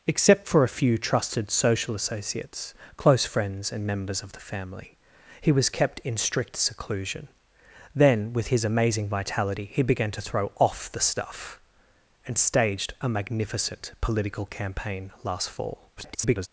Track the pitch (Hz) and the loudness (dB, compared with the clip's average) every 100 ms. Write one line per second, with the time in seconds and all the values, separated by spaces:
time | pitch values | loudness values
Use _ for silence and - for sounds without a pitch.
0 | - - - 196 - 160 127 - 127 113 | -2 4 6 6 6 4 4 4 2 2
1 | - 123 - - 101 - 120 113 - 107 | 2 0 0 -4 -2 2 2 2 0 -4
2 | - 110 101 113 - - - - - - | -4 -4 -6 -6 -8 -12 -14 -16 -20 2
3 | 156 127 - 120 101 98 98 107 104 101 | 6 6 2 -2 -2 -4 -6 -4 -2 -2
4 | 98 98 98 - - 101 92 95 - _ | -2 -6 -8 -16 -10 -10 -8 -12 -16 _
5 | _ _ - - - 135 123 - 139 - | _ _ -20 -2 2 4 2 2 0 0
6 | 139 110 - 135 120 - - - - 101 | -6 -4 -2 -2 -4 -2 -4 -4 -6 -4
7 | 98 - 147 _ _ _ - - - 135 | -4 -8 -12 _ _ _ -20 -20 -10 4
8 | 143 113 107 120 110 123 110 113 117 107 | 6 6 0 -2 0 0 2 2 2 0
9 | 101 101 98 - 98 98 101 - 123 127 | -2 -4 -2 -2 -2 -4 -4 0 2 2
10 | 107 - - 107 98 - 113 - - 117 | 0 -4 -4 -2 -2 2 2 2 -10 -2
11 | - - - - - - _ _ _ _ | 0 0 -6 -10 -14 -16 _ _ _ _
12 | _ _ - 120 - 135 113 98 - - | _ _ -6 -2 2 2 2 0 -8 -4
13 | 131 107 98 110 107 107 - - - - | -2 -2 -2 -4 -2 -4 -4 -8 -14 -4
14 | - 107 101 - 101 - 101 95 107 95 | -2 0 -2 -4 -8 -6 -6 -4 -6 -6
15 | 98 - 101 90 - - 101 - - - | -8 -8 -6 -4 -6 -6 -6 -8 -16 -18
16 | - - - 110 95 | -12 -4 0 0 0